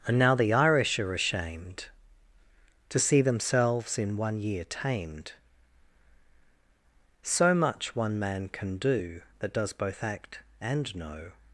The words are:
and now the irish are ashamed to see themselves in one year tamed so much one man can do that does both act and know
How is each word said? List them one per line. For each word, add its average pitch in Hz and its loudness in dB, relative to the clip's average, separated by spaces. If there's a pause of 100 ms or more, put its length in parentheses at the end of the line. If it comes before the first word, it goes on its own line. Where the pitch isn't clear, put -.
and 117 2
now 127 6
the 110 2
irish 143 4
are 92 -2
ashamed 90 -6 (1040)
to 135 0
see 143 6
themselves 120 2
in 104 -2
one 110 -2
year 101 -4
tamed 85 -6 (1900)
so 175 4
much 160 0
one 107 0
man 98 -2
can 95 -6
do 92 -2 (180)
that - -6
does 107 -2
both 98 -4
act - -8 (220)
and 127 -4
know 80 -10 (220)